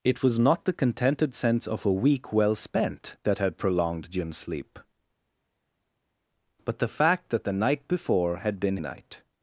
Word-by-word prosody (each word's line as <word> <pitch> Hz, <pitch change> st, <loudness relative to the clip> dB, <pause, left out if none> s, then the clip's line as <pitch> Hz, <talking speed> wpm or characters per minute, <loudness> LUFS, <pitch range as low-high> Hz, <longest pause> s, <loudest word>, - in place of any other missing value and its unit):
It 130 Hz, +1 st, +1 dB
was 120 Hz, -3 st, +3 dB
not 135 Hz, +8 st, +4 dB
the 185 Hz, -, +1 dB
contented 130 Hz, +1 st, +1 dB
sense 115 Hz, -1 st, +1 dB
of 110 Hz, -, -5 dB
a 100 Hz, -, +4 dB
week 130 Hz, +6 st, +1 dB
well 110 Hz, 0 st, +4 dB
spent 105 Hz, -, -2 dB
that 100 Hz, -2 st, +1 dB
had 95 Hz, -5 st, -1 dB
prolonged 85 Hz, -4 st, -1 dB
Jim's 85 Hz, -3 st, -4 dB
sleep, -, -, -6 dB, 1.9 s
but -, -, -4 dB
the -, -, +1 dB
fact 175 Hz, +4 st, +2 dB
that 115 Hz, -, -1 dB
the 100 Hz, -, -2 dB
night 140 Hz, +8 st, 0 dB
before 90 Hz, -, 0 dB
had 105 Hz, 0 st, -3 dB
been 95 Hz, 0 st, 0 dB
night. 75 Hz, -5 st, -10 dB
110 Hz, 165 wpm, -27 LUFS, 95-135 Hz, 1.9 s, not